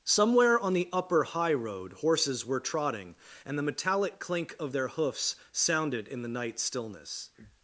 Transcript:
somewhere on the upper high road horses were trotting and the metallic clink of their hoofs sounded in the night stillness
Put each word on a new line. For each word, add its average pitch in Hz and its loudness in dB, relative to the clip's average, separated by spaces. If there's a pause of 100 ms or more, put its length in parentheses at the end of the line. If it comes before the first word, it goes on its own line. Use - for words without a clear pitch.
somewhere 240 6
on 190 0
the 175 2
upper 175 2
high 165 0
road 101 -4
horses 143 2
were 127 -2
trotting 113 -4 (300)
and 143 -4
the 147 -2
metallic 190 0
clink 170 -4
of 143 -4
their 131 -2
hoofs - -2 (160)
sounded 151 0
in 123 -8
the 120 -6
night 117 -4
stillness 107 -8 (320)